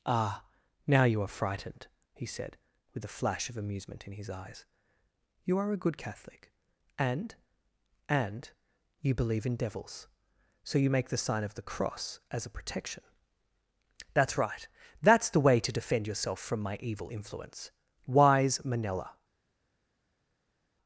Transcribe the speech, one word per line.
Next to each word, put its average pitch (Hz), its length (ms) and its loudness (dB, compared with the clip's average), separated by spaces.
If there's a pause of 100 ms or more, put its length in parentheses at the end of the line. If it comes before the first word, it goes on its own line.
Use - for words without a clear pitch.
"Ah, 113 420 0 (400)
now 139 160 6
you 110 180 4
are 98 60 -2
frightened!" - 580 -6 (300)
he - 100 -8
said, - 320 -8 (340)
with 117 140 -8
a - 100 -12
flash 110 360 -4
of 120 60 -10
amusement 101 500 -8
in 98 60 -12
his 101 180 -10
eyes 92 340 -12 (760)
"You 180 160 0
are 202 120 -2
a 190 100 -2
good 165 140 2
Catholic, - 560 -14 (460)
and 139 380 -2 (760)
and 123 400 0 (520)
you 139 120 2
believe 113 320 0
in 123 100 0
devils. - 520 -8 (560)
So - 160 0
you 135 100 4
make 131 200 2
the 127 80 0
sign 110 260 -2
of 104 100 -6
the - 80 -10
cross - 580 -6 (120)
as - 160 -4
a - 80 -14
protection. - 480 -8 (1120)
That's 143 240 2
right! - 280 -2 (360)
That's 220 260 8
the 170 100 4
way 131 200 8
to - 120 -2
defend 110 360 -2
yourself 101 320 -4
from 113 220 -4
my 104 200 -4
evil 104 300 -6
influence! - 640 -10 (340)
Wise 135 580 6
Manella!" 110 540 -2 (1700)